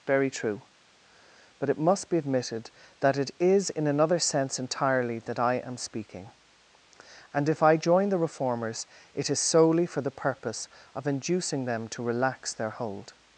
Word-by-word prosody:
Very 135 -1 +3
true. 105 -6 -5 1.0
But - - -2
it - - +2
must 180 +5 +2
be 175 - +2
admitted 125 -6 -3 0.3
that 140 0 +4
it 140 -2 -2
is 185 +1 +4
in 155 - -3
another 155 +4 +3
sense 135 -4 +1
entirely 130 -2 0
that 120 +2 -8
I 125 +1 +3
am 125 0 -6
speaking; 115 -2 -10 1.0
and 145 +2 0
if 160 - 0
I 155 0 +8
join 175 +4 +4
the 190 -4 +1
reformers 120 -7 -3 0.3
it 140 - -3
is 140 - +1
solely 165 +1 +6
for 155 -4 -4
the 140 -2 -6
purpose - - -4 0.3
of - - -8
inducing 145 0 -1
them 115 -2 -4
to 120 - -8
relax 120 +2 -1
their 110 -1 -5
hold. 110 -4 -9
135 Hz, 165 wpm, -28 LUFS, 120-160 Hz, 1.0 s, I